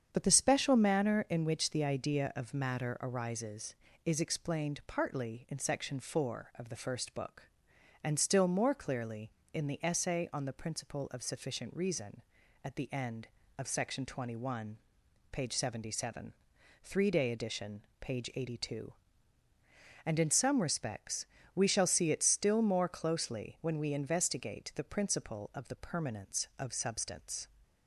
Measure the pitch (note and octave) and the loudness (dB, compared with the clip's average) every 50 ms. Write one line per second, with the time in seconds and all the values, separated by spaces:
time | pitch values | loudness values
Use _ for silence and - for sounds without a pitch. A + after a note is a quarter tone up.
0 | _ _ - F#3 - G3 - - - - C4+ C#4 - - C4 A#3 G#3 G3+ G3 G3 | _ _ -2 2 6 8 6 8 8 8 6 8 8 6 8 8 8 8 6 6
1 | G#3 G#3+ G#3+ G#3+ - _ F3 E3 D#3+ D#3 D#3+ D#3 - - - D3+ D3 C#3+ C#3 C3+ | 4 4 2 2 0 _ 0 2 2 2 2 2 0 0 2 2 2 2 2 2
2 | - D3 D3 C#3+ C#3 - - C3+ B2+ A#2 - C#3 C3+ B2+ B2+ B2 B2 B2 B2 - | 2 2 2 2 2 0 -2 -6 -6 -4 -2 -2 0 0 0 -2 -2 -4 -4 -4
3 | - C3 A#2+ B2+ A#2 A#2 A#2 A2 A#2 G#2+ G#2 A2 - - - _ _ - - _ | -4 -4 -4 -2 -2 -2 -4 -4 -6 -8 -8 -10 -10 -12 -12 _ _ -20 -20 _
4 | _ E3 D#3+ C#3+ E3 - - - _ - E3 D#3 D3+ D3 D3 - - - - - | _ 0 0 0 0 -2 -2 -4 _ -2 0 0 0 -2 -2 -4 -8 -6 -2 -2
5 | E4 - - C#3 B2 A2+ A2+ B2 C3 _ D3 C3+ - - D3 - - - C#3+ C3 | -2 0 0 -4 -4 -4 -6 -10 -10 _ -8 -4 -2 -2 -2 -2 -2 -6 -6 -6
6 | - - - E3 C#3+ A#2+ A2 A2 - - - - B2 A#2 A#2 - - C3+ B2+ A#2+ | -6 -2 0 0 0 0 -2 -6 -10 -12 -14 -16 -12 -12 -12 -8 -4 -6 -4 -4
7 | - - _ A#2 G2 - _ - - _ _ _ _ _ _ _ - - - - | -6 -8 _ -8 -8 -8 _ -18 -20 _ _ _ _ _ _ _ -20 -20 -18 -6
8 | - D3+ D3+ C#3+ - - - G3 F#3 F3+ F3+ F#3+ A3+ C#4 C4+ - - - C3+ A#2+ | -2 -2 0 0 2 4 6 6 6 6 4 4 4 2 2 0 -2 -4 -2 -2
9 | A#2 A2+ A2 G#2+ A2 A2 _ _ _ _ - D#3+ D3 C#3 C3+ - - E3 F3 - | -2 -6 -6 -8 -10 -12 _ _ _ _ -4 -2 -2 -2 -2 -2 -2 -2 0 0
10 | - F#3 F3 E3+ F3 - - D3 C#3 C3+ B2+ - - E3 D#3 - - _ - C#3+ | 0 0 0 0 -2 -2 -4 -4 -4 -4 -6 -6 -6 -6 -6 -6 -8 _ -6 -6
11 | C3+ - - B2 - - C3+ - - C3+ - - B2 A2 - D#3 F3+ F#3+ E3+ - | -6 -6 -8 -8 -6 -6 -6 -6 -6 -6 -6 -6 -8 -8 -4 -2 -2 -2 -2 -4
12 | G#2+ G2+ - - _ _ _ _ _ _ _ _ - C#3 - - C3+ - - C#3 | -6 -10 -14 -16 _ _ _ _ _ _ _ _ -10 -8 -6 -4 -6 -4 -2 -2
13 | C3 A#2+ A2+ A2+ A2 - _ _ - - _ - C3 - - - B2+ - - - | -2 -2 -4 -8 -10 -14 _ _ -20 -16 _ -8 -6 -2 -2 -2 -2 -2 -2 -6
14 | C3 - - - B2 A#2+ A#2 A2+ A#2+ C3 B2+ A2+ A2 G#2+ G#2+ A2 _ _ _ _ | -6 -4 -4 -6 -6 -4 -6 -4 -4 -4 -4 -4 -6 -8 -10 -14 _ _ _ _
15 | _ _ _ _ _ _ - - C3 A#2 - - - C3 A2+ A#2 G#2+ A2 G#2+ - | _ _ _ _ _ _ -4 -4 -4 -2 -2 -2 -2 -2 -2 -4 -6 -4 -4 -4
16 | - A#2 - - - A2+ - _ _ _ _ _ - - - _ - - - F#3+ | -4 -4 -6 -8 -12 -12 -14 _ _ _ _ _ -20 -20 -20 _ -18 -2 0 2
17 | G3 G3+ F3 D#3+ C3+ A#2+ A#2 A2+ A#2 A2 - - G2+ G#2 G#2 G2+ - _ _ _ | 2 4 4 4 2 2 0 -2 -4 -4 -4 -6 -6 -8 -10 -12 -14 _ _ _
18 | - - C3 B2 A#2 - - C3+ B2+ A#2+ A#2+ - - - B2+ A2 A2 - - _ | -6 -4 -4 -4 -4 -4 -6 -4 -4 -4 -6 -8 -6 -6 -6 -8 -8 -10 -14 _
19 | _ _ _ _ _ _ _ _ _ _ _ _ _ _ - - - - - - | _ _ _ _ _ _ _ _ _ _ _ _ _ _ -20 -20 -20 -20 -20 -6
20 | - D#3+ D#3+ D3+ E3 D3+ - - - C4 D4 B3+ F3+ C#3+ - - - A2 G2+ - | -2 0 2 4 4 4 4 4 4 4 4 4 4 2 0 -2 -2 -6 -6 -8
21 | _ - - - - _ - - - - _ F3 G3 F#3 - G#3 F#3 F3 - - | _ -8 -8 -8 -8 _ -18 -20 -20 -8 _ 4 4 6 6 4 4 4 4 2
22 | F3+ D#3 D3 - - - - - - G3+ G#3+ A3+ A3+ G#3 F#3+ F3+ F3+ E3 - - | 4 2 2 4 4 4 4 4 4 4 4 4 4 4 4 4 2 0 -2 -2
23 | - D#3+ E3 D#3+ - - A#2+ G#2+ F#2+ - - - - E3 D#3+ D3 D3+ D3 C#3+ C#3+ | -2 0 0 0 -2 -4 -6 -8 -8 -10 -12 -4 -2 -2 0 0 0 0 0 -2
24 | C#3+ C3 D#3+ F3+ - - - C3 - A2+ G2+ - - - - - D3 - - G#3 | 0 0 0 0 2 0 -2 -4 -6 -8 -10 -8 -12 -8 -6 -6 -6 -2 -2 -2
25 | G3+ F#3+ - D3+ - - A2+ G#2 G#2 - - - B2 - B2 _ - - - E3+ | 0 0 0 -2 -2 -6 -8 -8 -8 -8 -10 -12 -10 -10 -10 _ -8 -6 -4 -2
26 | D#3+ C3+ A2 G2+ F#2+ _ - - - - _ - C3+ A#2+ - - - B2 A2 - | -2 -2 -4 -6 -10 _ -6 -6 -6 -6 _ -8 -8 -6 -4 -4 -4 -4 -4 -4
27 | - - F2+ D2 - - - - - - - - - _ _ _ _ | -6 -8 -8 -12 -10 -10 -10 -10 -10 -12 -18 -20 -20 _ _ _ _